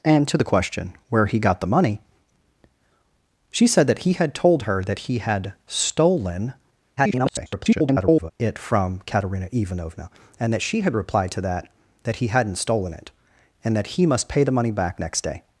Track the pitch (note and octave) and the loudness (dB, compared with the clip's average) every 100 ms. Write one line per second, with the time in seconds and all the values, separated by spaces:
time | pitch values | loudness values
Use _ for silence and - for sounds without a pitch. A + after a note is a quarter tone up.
0 | D#3 D3+ C#3+ D3+ B2 G2 - - F#2 - | 4 4 4 0 2 2 0 -6 -10 -12
1 | _ A2+ G#2 A2 G#2+ F2+ F2 C#3 D3+ G#2 | _ 2 2 2 2 0 2 2 2 -2
2 | _ _ _ _ _ _ _ _ _ _ | _ _ _ _ _ _ _ _ _ _
3 | _ _ _ _ _ - A#3+ - C3+ A2+ | _ _ _ _ _ 2 4 4 4 2
4 | F3+ F3+ D#3+ - F3+ D#3+ A2 F#2+ F#2 G2+ | 0 0 -2 2 4 4 0 -2 -2 -6
5 | - A#2+ A2 G2+ F#2+ - _ - - - | -4 -4 -2 -2 -4 -12 _ -4 -2 2
6 | E3 F3+ F#2 F2 A#2 - _ _ _ - | 4 4 -2 -4 -6 -8 _ _ _ 0
7 | C3 B2+ B2+ - - G2 - - C#3+ C3+ | 0 2 0 -2 -8 -4 2 2 2 2
8 | D#3 D#3+ - - A2 G#2+ - A2 F#2 F#2 | 4 2 0 -4 -4 -4 -2 0 0 -4
9 | - G#2+ F#2+ F#2+ F#2 B2 F#2+ F2+ E2 - | -2 -2 -2 -4 -4 -4 -4 -6 -8 -12
10 | D#2+ _ _ _ A#2 A2 - A3+ F#3+ A2+ | -18 _ _ _ -2 -2 -2 -2 0 -2
11 | F#2+ G#2 F#2 - F#2 F2+ - _ _ _ | 0 -2 -2 -4 -4 -4 -8 _ _ _
12 | - A2+ A#2+ B2+ A2 F2+ - A2+ F#2 D#2 | -8 -4 0 0 0 -4 -2 -2 -2 -10
13 | - _ _ _ _ _ A#2 A2 G2+ - | -18 _ _ _ _ _ -2 -2 -2 0
14 | F3 B2 - D3 C3+ B2+ A#2 G#2 F2 - | 2 2 0 0 2 2 0 -2 -4 -4
15 | E2 - E2+ C#2+ _ _ | -6 -4 -6 -10 _ _